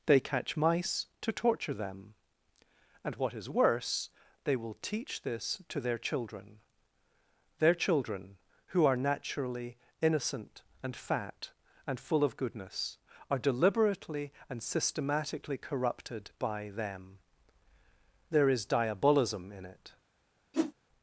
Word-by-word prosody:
They 145 -3 +10
catch 130 +3 -2
mice 170 +3 +2
to 225 - 0
torture 235 +1 +1
them. 100 0 -8 0.9
And - - -3
what - - -1
is - - -8
worse, - - +3 0.3
They 140 - +3
will 115 -3 -6
teach 225 +7 -4
this 115 +10 -3
to 145 - -2
Their 120 -3 0
children 105 -3 -5 1.0
Their 160 +3 +7
children 110 - 0 0.3
who 175 -4 +5
are 135 -3 +7
naturally 125 -2 -2 0.2
innocent 150 -7 +1 0.2
and - - -4
fat, - - -4 0.4
and 130 -3 -2
full 155 -2 +2
of 140 -5 +2
goodness, 110 -7 -4 0.3
are 140 - +3
deliberately 155 - +3 0.2
and 125 -4 -7
systematically 145 +2 0
corrupted 125 -6 -3
by 105 -1 -3
Them; 95 -3 -6 1.1
there 145 -3 +6
is 125 -6 +2
diabolism 110 -2 +3
in 95 -2 -12
it. 90 0 -17
130 Hz, 115 wpm, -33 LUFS, 110-150 Hz, 1.1 s, They